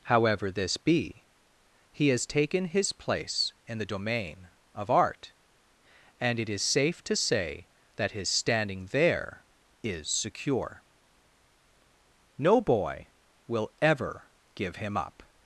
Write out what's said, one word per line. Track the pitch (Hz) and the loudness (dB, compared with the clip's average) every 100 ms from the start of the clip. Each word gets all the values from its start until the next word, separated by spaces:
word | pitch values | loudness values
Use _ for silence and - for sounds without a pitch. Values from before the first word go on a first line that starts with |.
However | - 120 113 104 101 | 4 6 6 2 -2
this | 95 92 - | -2 -2 0
be, | - 165 98 - _ _ _ _ _ _ _ | 2 2 0 -10 _ _ _ _ _ _ _
he | - 147 | 0 2
has | 123 | 2
taken | - 147 151 185 | 2 0 0 0
his | 185 196 190 | 0 0 0
place | - - 98 - - - - - | -4 -2 -2 -2 -2 -4 -4 -10
in | 113 | -6
the | |
domain | 101 98 104 117 87 95 90 _ _ | -4 -4 -2 -2 -4 -12 -20 _ _
of | 101 104 | -10 2
art, | 147 135 - - _ _ _ _ _ _ - - _ | 4 4 -2 -18 _ _ _ _ _ _ -20 -20 _
and | 123 117 | -2 0
it | 110 | -2
is | 101 | -2
safe | - 147 147 180 | 0 2 2 -2
to | - | -4
say | 214 - 110 82 80 - _ _ - | -2 0 0 -2 -8 -16 _ _ -4
that | 101 | -4
his | 107 87 | -2 -2
standing | - - 113 104 95 92 | 0 2 0 0 -6 -4
there | 131 165 92 - - _ _ _ _ | 2 2 2 -4 -14 _ _ _ _
is | 113 85 - | -6 -6 -2
secure. | - 110 - - 123 82 - _ _ _ _ _ _ _ _ _ _ _ _ _ _ _ - | -2 -2 -6 -2 -2 -2 -10 _ _ _ _ _ _ _ _ _ _ _ _ _ _ _ 0
No | 156 233 | 4 4
boy | 208 113 78 67 - _ _ _ | 4 2 2 -6 -14 _ _ _
will | - 113 107 _ | -4 -4 -4 _
ever | 151 143 135 - - _ _ | 2 2 -2 -8 -18 _ _
give | - 95 - | -6 -6 -4
him | 104 101 | -4 -4
up. | - - - _ | -4 -12 -20 _